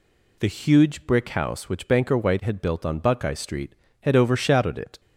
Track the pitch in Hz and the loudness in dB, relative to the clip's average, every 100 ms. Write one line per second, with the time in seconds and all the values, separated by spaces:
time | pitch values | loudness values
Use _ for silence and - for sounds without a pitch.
0 | _ _ _ _ 107 - - 147 151 - | _ _ _ _ -6 -4 4 6 4 0
1 | - 120 - - 67 57 - 90 - 123 | -2 -2 0 -4 -4 -6 -8 -8 0 0
2 | 127 127 104 95 113 101 90 82 82 78 | 2 0 0 0 -2 -4 -4 -4 -4 -2
3 | 120 123 76 76 - 73 69 _ _ _ | -2 -2 -4 -8 -8 -8 -8 _ _ _
4 | 147 131 120 127 - 135 107 62 50 - | 2 4 4 0 2 2 0 -6 -12 -16
5 | _ | _